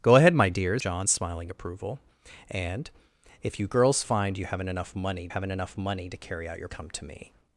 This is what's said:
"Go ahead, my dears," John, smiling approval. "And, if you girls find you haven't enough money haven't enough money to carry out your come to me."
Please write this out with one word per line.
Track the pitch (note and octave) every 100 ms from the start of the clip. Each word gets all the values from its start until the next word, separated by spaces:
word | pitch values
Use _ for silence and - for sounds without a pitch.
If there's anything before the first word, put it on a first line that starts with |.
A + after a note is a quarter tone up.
"Go | A#2
ahead, | B2+ E3
my | D#3+ G2
dears," | F2+ F#2 A#2
John, | G2 F2 G2
smiling | - F2 E2+ E2+
approval. | - F2 F2 G2 C3 _ _ - - -
"And, | G2 F2 G2+ D#3 - _ _ _ -
if | - -
you | G2+
girls | B2 B2+ C#3
find | - A2 G2 G2
you | F2+
haven't | F#2+ F#2
enough | F#2 F2+ F#2+
money | F#2+ F#2 F2
haven't | F#2+ G2
enough | F#2 F#2 -
money | G2 F#2+ F2+
to | F2+
carry | - E2+ E2
out | E2
your | E2
come | - D#2
to | -
me." | - - - _ _